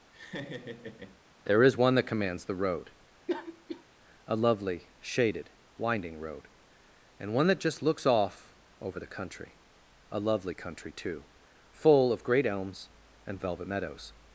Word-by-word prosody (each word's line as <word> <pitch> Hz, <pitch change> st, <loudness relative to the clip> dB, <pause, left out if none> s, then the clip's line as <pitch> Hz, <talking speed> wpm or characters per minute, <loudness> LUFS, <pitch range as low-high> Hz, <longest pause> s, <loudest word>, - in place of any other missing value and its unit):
There 110 Hz, +4 st, +6 dB
is 135 Hz, -2 st, +8 dB
one 130 Hz, +1 st, +6 dB
that 125 Hz, -, +5 dB
commands 100 Hz, -6 st, -3 dB
the 100 Hz, -, -5 dB
road, 95 Hz, -1 st, -3 dB, 1.4 s
a 110 Hz, -, -1 dB
lovely, 105 Hz, -7 st, 0 dB
shaded, -, -, -1 dB, 0.3 s
winding 100 Hz, -9 st, -3 dB
road, 80 Hz, -1 st, -11 dB, 0.7 s
and 105 Hz, +3 st, -7 dB
one 150 Hz, +8 st, +5 dB
that 195 Hz, -, +4 dB
just 160 Hz, -5 st, -2 dB
looks 155 Hz, -1 st, +1 dB
off 105 Hz, -7 st, +2 dB, 0.2 s
over -, -, -7 dB
the -, -, -11 dB
country. -, -, -11 dB, 0.5 s
A 105 Hz, -, -4 dB
lovely 100 Hz, -5 st, -1 dB
country, -, -, -12 dB
too, -, -, -8 dB, 0.4 s
full 140 Hz, -6 st, +6 dB
of -, -, -5 dB
great 125 Hz, +3 st, +3 dB
elms 95 Hz, -1 st, -6 dB, 0.4 s
and 95 Hz, -3 st, -9 dB
velvet 90 Hz, -1 st, -5 dB
meadows. 100 Hz, 0 st, -6 dB
105 Hz, 135 wpm, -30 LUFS, 95-125 Hz, 1.4 s, is